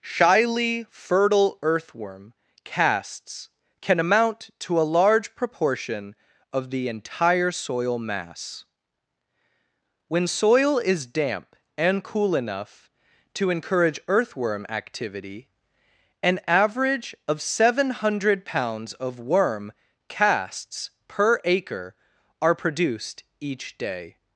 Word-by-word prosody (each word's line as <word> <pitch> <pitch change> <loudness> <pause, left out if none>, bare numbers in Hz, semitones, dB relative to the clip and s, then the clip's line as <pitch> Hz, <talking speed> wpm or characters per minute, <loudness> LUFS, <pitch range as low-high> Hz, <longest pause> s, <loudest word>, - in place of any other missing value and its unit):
Shyly 230 0 +3
fertile 200 +1 +2
earthworm 115 -11 -4 0.3
casts - - -2 0.3
can 190 -3 +2
amount 220 +6 +2
to 170 -2 0
a 155 - +2
large 200 +7 +4
proportion 130 - -3 0.4
of 130 -1 -4
the 130 -1 -3
entire 170 - +1
soil 125 -9 -3
mass. 100 -7 -8 1.4
When 175 +2 0
soil 255 - +4
is 185 - 0
damp 140 +4 -4 0.2
and 185 +5 +2
cool 205 -5 0
enough 105 -4 -7 0.4
to 195 -2 0
encourage 170 -2 +1
earthworm 130 - 0
activity, 105 0 -8 0.7
an 180 +1 +3
average 235 +8 +2
of 150 0 -2
seven 235 - +3
hundred 210 -4 0
pounds 115 -3 -4
of 125 -1 -7
worm 120 - 0 0.3
casts - - 0 0.2
per 220 +4 +3
acre 175 - -2 0.4
are 165 +2 +4
produced 165 -9 -3 0.2
each 140 -3 -9
day. 85 -2 -7
170 Hz, 100 wpm, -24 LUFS, -, 1.4 s, large